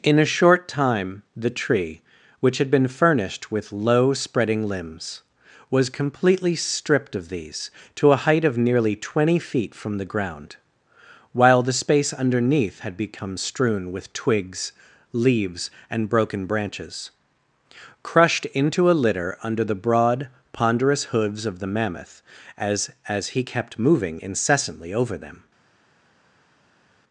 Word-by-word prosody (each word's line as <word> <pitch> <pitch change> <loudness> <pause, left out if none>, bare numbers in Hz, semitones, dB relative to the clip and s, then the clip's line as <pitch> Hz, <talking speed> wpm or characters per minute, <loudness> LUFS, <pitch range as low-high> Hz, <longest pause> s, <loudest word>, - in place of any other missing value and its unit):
In 150 0 +5
a 155 - +6
short 180 +3 +5
time 105 -9 -1
the 120 +1 -2
tree, 85 -8 -2 0.4
which 130 -1 +2
had 140 -2 0
been 135 -3 +5
furnished 130 - +1
with 105 0 -4
low 120 +6 +3
spreading 110 -5 -1
limbs, 85 -5 -8 0.5
was 130 -1 +2
completely 175 +6 +1
stripped 150 -2 0
of 90 -5 -7
these 80 -5 -8 0.3
to 145 - +6
a - - +8
height 155 +5 +2
of 150 -7 +2
nearly 120 -3 +2
twenty 155 +10 +1
feet 130 - -4
from 105 -2 -6
the 95 -2 -8
ground; 85 -8 -6 0.8
while 125 0 +7
the 130 +1 -1
space 145 +3 +2
underneath 125 - +1
had 90 - -10
become 100 -2 -7
strewn 100 -2 -2
with 95 -1 -10
twigs, 95 -3 -2 0.4
leaves, 115 -8 0 0.2
and 110 -1 -3
broken 105 -3 0
branches, 105 0 -6 0.9
crushed 165 0 +4
into 155 +6 +3
a 175 - +6
litter 105 - 0
under 115 0 -2
the 110 0 -2
broad, 120 +6 +1 0.2
ponderous 130 +5 +1
hooves 110 -2 -2
of 105 -5 -5
the 100 0 -7
mammoth 105 -3 -5 0.3
as 105 -1 -2 0.2
as 100 -2 -3
he 130 - -2
kept 125 -3 -5
moving 115 - +2
incessantly 95 - -1
over 115 -5 -2
them. - - -18
115 Hz, 135 wpm, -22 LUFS, 100-135 Hz, 0.9 s, a